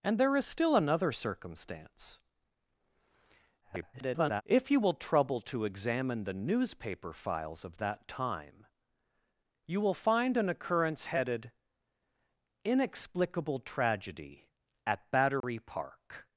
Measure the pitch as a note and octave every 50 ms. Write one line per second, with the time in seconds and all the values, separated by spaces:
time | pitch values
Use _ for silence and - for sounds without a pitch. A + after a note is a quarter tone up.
0 | - F#3+ A3+ G#3 C4 C4+ C#4 C#4 - - - - E4 E4 D4+ A3 D#3 C#3+ D#3 E3
1 | F#3+ D#3 A#2 - - A2+ F#2+ - - F2 D#2+ - - - F2 D#2 D#2+ - _ -
2 | - - - - _ _ _ _ _ _ _ _ _ _ _ _ _ _ _ _
3 | _ _ _ _ _ _ - _ _ _ _ _ _ _ - F2+ E2 - - A#2
4 | B2+ C3 B2 D#3+ E3 C#3+ G#2+ G#2 - - G#3 B3+ B3+ - C#4+ C#4 G#3 F#3+ E3+ -
5 | - - E3+ D3 C#3 C3 C3+ A#2 - - - A#2+ G#2+ G#2 F#2 G2 G2 A#2+ A#2 B2+
6 | C3 C3 A#2+ A2+ G2+ G2 F#2 F#2+ G2+ C#3+ G#3+ B3 B3+ G#3+ - _ - A2+ F2+ -
7 | - E2+ D#2 - - G#2+ F2 D#2+ D#2 D#2 D#2+ - - F2+ D#2+ - A2 G2+ G#2 -
8 | _ - - - B2+ B2 G2+ E2 D2 C#2+ - G2 G#2+ _ _ _ _ _ _ _
9 | _ _ _ _ _ _ _ _ _ _ _ _ _ - E3+ G3+ G#3 G3+ F3 -
10 | - A3 A3 A#3 B3 C4 B3 B3 G#3 F#3 E3+ _ - - F3 E3+ E3 D#3+ D#3+ -
11 | - - - D3 B2+ B2 A#2+ A2+ A2+ A#2 _ _ _ _ _ _ _ _ _ _
12 | _ _ _ _ _ _ _ _ _ _ _ _ _ G3 B3+ C4 C4+ G3+ - -
13 | - - - F3+ F3+ F3 - F3 D3 D#3+ C#3 B2 - - - - B2 A#2 A2 G2+
14 | - G2+ D#2 D#2+ D2+ C#2+ C#2 - _ _ _ _ _ _ _ _ _ A2 G#2 -
15 | _ _ - C3 C3+ C#3 C3+ C3+ B2 B2 A#2+ A2 _ - - F2+ D2 C2+ - _
16 | _ _ - - - _ _